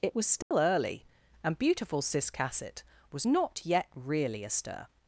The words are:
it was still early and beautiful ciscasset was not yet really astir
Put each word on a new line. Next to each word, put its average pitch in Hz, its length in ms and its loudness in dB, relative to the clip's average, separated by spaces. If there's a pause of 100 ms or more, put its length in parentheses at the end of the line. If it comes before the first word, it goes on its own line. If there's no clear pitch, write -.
it - 140 -2
was 220 100 0
still - 320 0
early 160 480 2 (380)
and 160 160 -2
beautiful 247 420 2
ciscasset - 800 -4 (300)
was 143 160 -4
not 302 400 0
yet 170 280 2
really 127 520 -2
astir - 420 -6 (200)